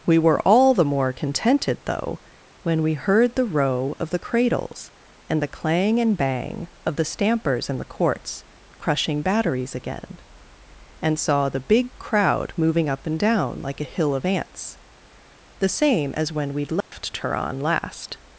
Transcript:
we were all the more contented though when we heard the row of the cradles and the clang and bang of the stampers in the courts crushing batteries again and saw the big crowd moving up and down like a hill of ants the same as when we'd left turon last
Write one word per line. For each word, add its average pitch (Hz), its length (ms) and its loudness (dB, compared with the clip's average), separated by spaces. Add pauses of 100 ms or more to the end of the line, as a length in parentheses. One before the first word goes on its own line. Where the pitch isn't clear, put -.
we 165 120 6
were 160 240 4
all 262 320 6
the 196 120 4
more 135 280 0
contented 156 720 0
though - 340 -4 (440)
when 165 180 2
we 156 120 2
heard 214 420 2
the 254 100 2
row 139 540 0
of 156 100 -4
the 175 100 -2
cradles - 760 -2 (360)
and 156 140 0
the 147 60 -4
clang 190 520 0
and 226 180 2
bang 135 500 -4 (180)
of 147 100 -2
the 160 80 0
stampers 196 680 -2
in 131 80 -2
the 131 60 -6
courts - 600 -4 (340)
crushing 147 440 -2
batteries 156 540 0
again - 440 -10 (800)
and 156 200 0
saw 143 280 0
the 131 120 -2
big 240 380 2
crowd 160 580 0
moving 160 320 2
up 135 180 -4
and 156 140 -2
down 202 400 0
like 135 200 -6
a 151 40 -4
hill 151 300 0
of 135 120 -2
ants - 520 -4 (840)
the 190 80 2
same 196 460 2
as 156 180 -2
when 143 220 -2
we'd 143 180 -4
left - 400 -6
turon - 500 -4
last - 560 -4 (220)